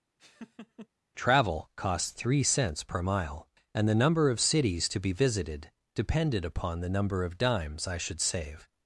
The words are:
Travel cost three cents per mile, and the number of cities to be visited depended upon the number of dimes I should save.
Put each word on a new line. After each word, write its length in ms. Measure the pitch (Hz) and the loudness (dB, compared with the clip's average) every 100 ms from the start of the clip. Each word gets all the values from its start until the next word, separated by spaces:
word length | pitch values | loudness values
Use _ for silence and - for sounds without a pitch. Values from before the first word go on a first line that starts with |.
| _ _ - _ 226 - 214 - - _ _ - | _ _ -20 _ -20 -20 -20 -20 -20 _ _ -4
Travel 540 | - 139 104 78 - - | 4 6 4 -2 -8 -4
cost 400 | 101 87 - - | -2 -2 -4 -4
three 280 | 117 143 | 0 2
cents 400 | 123 - 110 78 | 2 2 0 -4
per 180 | - 90 | -6 -4
mile, 460 | 92 98 78 78 - _ _ | 0 0 -2 -10 -16 _ _
and 160 | 110 107 | 0 4
the 60 | |
number 340 | 107 139 165 147 | 4 4 4 2
of 120 | 120 | 2
cities 480 | - 160 120 85 - | 2 2 2 0 -4
to 120 | 101 | -2
be 140 | 95 | -2
visited 580 | 90 135 104 80 73 - _ _ | 0 0 0 -4 -8 -12 _ _
depended 520 | - 107 156 160 107 85 | -4 0 0 2 0 -2
upon 340 | - 90 85 | -4 -4 -4
the 100 | 90 | -2
number 320 | 98 101 92 | 0 0 0
of 140 | 90 87 | -2 0
dimes 480 | 127 110 76 78 - | 0 0 -4 -6 -6
I 120 | 87 | -6
should 240 | - 80 | -6 -4
save. 440 | - 92 76 76 - _ | -2 -2 -6 -12 -20 _